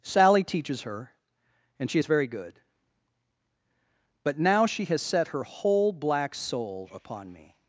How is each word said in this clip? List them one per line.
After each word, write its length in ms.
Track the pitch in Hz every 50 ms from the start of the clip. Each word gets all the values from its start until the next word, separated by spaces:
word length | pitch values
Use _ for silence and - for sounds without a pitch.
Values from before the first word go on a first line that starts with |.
Sally 420 | _ - - 196 190 190 202 196 185
teaches 380 | - - 170 143 - 139 120
her, 320 | - 117 104 104 131 - _ _ _ _ _ _ _ _ _ _ _ _ _ _
and 100 | 131 123
she 100 | -
is 100 | 165 147
very 200 | 156 156 151 139
good; 340 | 123 117 104 90 85 - _ _ _ _ _ _ _ _ _ _ _ _ _ _ _ _ _ _ _ _ _ _ _ _ _ _ _ _ _ _ _ _ _
but 160 | _ 147 139 151
now 280 | 165 185 196 214 226
she 200 | 220 - - 202
has 160 | - 170 147
set 280 | - - - 175 160 -
her 140 | - 139 123
whole 500 | - - - - 202 202 202 202 208 190
black 420 | 151 147 151 147 143 143 139 -
soul 540 | - - - - 123 117 104 95 95 95 92
upon 420 | 104 98 _ - 117 101 98 92 90
me. 220 | 82 73 80 _ _ _